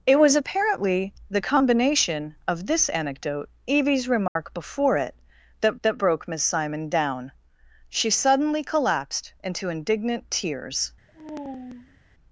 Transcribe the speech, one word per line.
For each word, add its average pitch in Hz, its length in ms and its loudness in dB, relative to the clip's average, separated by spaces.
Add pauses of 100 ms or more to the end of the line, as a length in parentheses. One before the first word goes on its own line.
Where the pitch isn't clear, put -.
It 269 120 6
was 294 200 6
apparently 202 760 0 (160)
the 196 160 -2
combination 240 880 2 (120)
of 175 180 -2
this 302 240 0
anecdote 147 580 -4 (180)
Evie's 277 440 0
remark 196 440 -2
before 220 460 0
it 131 160 -2 (480)
that 214 220 2
that 165 160 2
broke 170 280 2
Miss 160 160 -4
Simon 156 460 -2
down. 139 420 -2 (560)
She - 220 -2
suddenly 294 540 2
collapsed 190 680 -2 (120)
into 185 260 -4
indignant 214 600 -2
tears. - 600 -6 (1400)